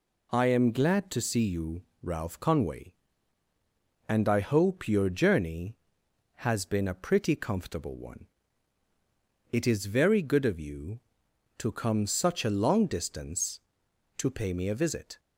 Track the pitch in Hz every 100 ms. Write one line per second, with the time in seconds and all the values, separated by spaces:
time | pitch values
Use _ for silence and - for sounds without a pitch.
0 | _ _ _ 123 127 123 123 117 147 196
1 | - 123 - 120 110 85 80 85 - _
2 | 85 82 80 - - 156 90 64 - _
3 | _ _ _ _ _ _ _ _ _ _
4 | - 110 104 104 98 147 185 185 - 101
5 | 98 90 185 175 82 82 92 - _ _
6 | _ _ _ _ 123 110 - 101 98 90
7 | - 196 - 151 - 95 - 82 69 64
8 | 60 - - _ _ _ _ _ _ _
9 | _ _ _ _ _ 120 120 107 98 113
10 | 180 214 139 143 135 82 73 71 76 113
11 | _ _ _ _ _ - 113 - 117 110
12 | 101 - 180 - 113 101 117 208 185 90
13 | - - 71 82 - - _ _ _ _
14 | _ - 135 - 98 90 95 110 160 107
15 | - - _